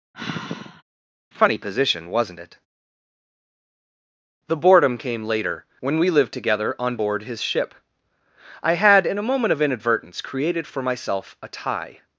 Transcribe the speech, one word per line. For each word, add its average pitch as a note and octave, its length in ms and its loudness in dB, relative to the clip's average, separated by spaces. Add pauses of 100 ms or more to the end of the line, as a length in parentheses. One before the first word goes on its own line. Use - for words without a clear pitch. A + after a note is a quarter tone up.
(1300)
Funny - 240 2
position, G2 540 -2
wasn't G2 280 -2
it? F2 200 -18 (1900)
The E3 80 0
boredom D3+ 420 6
came A#2 260 -6
later, G#2 400 -2 (160)
when D3 180 0
we F3+ 120 2
lived C#3+ 220 4
together G#2+ 460 -2
on B2 200 -2
board G#2 260 -2
his A2+ 180 -10
ship. - 340 -4 (880)
I E3 120 2
had, G3 320 6
in G3 120 0
a G#3+ 100 -4
moment B3 240 0
of D3 100 0
inadvertence, A#2 600 -2
created D#3 440 -4
for - 160 -6
myself A#2 580 -4
a A#2 80 -14
tie. - 520 -8 (180)